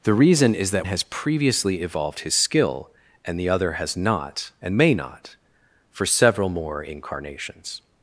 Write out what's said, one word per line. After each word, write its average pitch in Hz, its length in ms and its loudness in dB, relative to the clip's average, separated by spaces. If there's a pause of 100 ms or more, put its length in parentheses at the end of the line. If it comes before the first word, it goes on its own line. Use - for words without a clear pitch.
The 107 100 4
reason 139 420 6
is 95 160 -2
that 92 160 -2
has 92 200 -4
previously 127 760 -2
evolved 78 380 -4
his - 160 -6
skill 76 560 0 (340)
and 85 140 -4
the 90 100 0
other 90 240 0
has 82 220 -6
not, 90 560 -4 (100)
and 90 140 -4
may 151 180 4
not, - 420 -8 (540)
for - 160 -4
several 104 440 4
more 78 340 -6
incarnations. 73 1000 -12 (200)